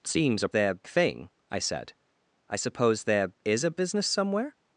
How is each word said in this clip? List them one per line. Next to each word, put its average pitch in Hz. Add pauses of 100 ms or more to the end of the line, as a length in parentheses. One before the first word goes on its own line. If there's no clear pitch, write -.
"Seems 135
a 101
there 101
thing," 85 (200)
I 98
said. - (560)
"I 104
suppose 117
there 101 (140)
is 113
a 170
business 185
somewhere?" 202 (240)